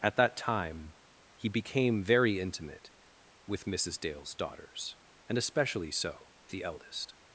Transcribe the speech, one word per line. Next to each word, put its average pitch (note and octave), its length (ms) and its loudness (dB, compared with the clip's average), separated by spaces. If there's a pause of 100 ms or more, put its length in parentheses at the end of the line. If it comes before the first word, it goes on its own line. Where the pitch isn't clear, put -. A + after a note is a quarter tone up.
At G#2+ 120 4
that B2 200 6
time D#2+ 600 -2 (400)
he A2+ 140 -4
became A#2 540 2
very A2 360 6
intimate E2 520 -6 (540)
with - 220 -4
Missus F2+ 300 -2
Dale's D2 360 -8
daughters, - 640 -8 (340)
and A#2+ 80 2
especially A2+ 540 0
so - 400 -6 (200)
the F#2+ 120 -6
eldest. - 520 -10 (200)